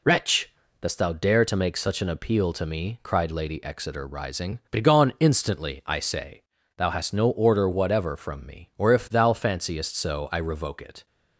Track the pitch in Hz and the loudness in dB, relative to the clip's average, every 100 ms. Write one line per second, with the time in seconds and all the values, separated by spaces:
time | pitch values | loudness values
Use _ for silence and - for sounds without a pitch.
0 | 143 175 - - - _ _ _ 85 - | 4 2 2 -2 -2 _ _ _ -6 0
1 | 90 80 98 113 113 98 92 - - - | -2 0 2 4 4 2 0 -2 -4 -2
2 | 92 80 - 113 90 85 78 80 92 117 | -4 -4 -2 0 0 -2 -6 -4 -6 -8
3 | - 90 82 80 78 78 - - 78 71 | -2 -2 0 -4 -6 -6 -10 -10 -8 -8
4 | 69 69 69 - 90 123 _ 113 131 151 | -10 -10 -8 -6 -8 -8 _ 2 6 6
5 | 139 - 160 135 - 85 78 67 - 76 | 6 4 4 4 2 -2 -4 -8 -6 -4
6 | - 80 - - _ _ _ - 87 87 | -2 -6 -8 -16 _ _ _ -4 -2 -2
7 | - 101 117 - 113 104 95 90 92 107 | -2 2 2 4 4 4 2 2 2 0
8 | 85 71 - 71 65 65 85 - 104 123 | -2 -6 -10 -12 -14 -18 -20 0 4 4
9 | - 113 117 110 110 90 - 80 76 - | 2 2 4 2 -2 -2 -4 -4 -4 -2
10 | 82 73 73 82 80 78 78 - - - | -2 -4 -4 -4 -4 -4 -6 -8 -16 -20
11 | _ _ _ | _ _ _